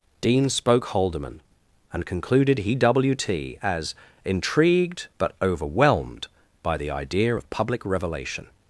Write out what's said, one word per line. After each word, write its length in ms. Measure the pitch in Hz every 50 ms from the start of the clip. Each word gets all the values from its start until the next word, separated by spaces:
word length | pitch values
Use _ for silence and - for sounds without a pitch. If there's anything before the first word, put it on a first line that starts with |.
| _ _ _ _
Dean 280 | - 113 123 131 135 131
spoke 380 | - - _ 120 120 123 -
Haldeman 540 | - - 101 95 92 80 76 69 64 57 - _ _ _ _ _ _ _ _ _ _ -
and 120 | 87 -
concluded 540 | - 95 87 - - 123 135 139 135 139 120
he 160 | 90 101 127
w 400 | 131 120 117 123 135 135 135 131
T 420 | 131 - - 95 78 69 67 62 -
as 320 | - 101 90 82 78 - - - - - _ _ _
"intrigued 840 | - 98 92 - - - 151 160 175 175 180 180 175 175 - - - _ _
but 160 | 95 - - _
overwhelmed" 880 | 95 95 90 78 76 73 76 107 139 147 117 82 65 60 58 58 - - _ _ _ _ _ _
by 140 | - 85 80
the 140 | 78 73 73
idea 460 | 71 69 71 69 87 95 110 117
of 180 | 117 - - _
public 340 | - - 110 120 123 - -
revelation. 640 | 101 95 90 92 85 80 71 64 - - - - - _ _ _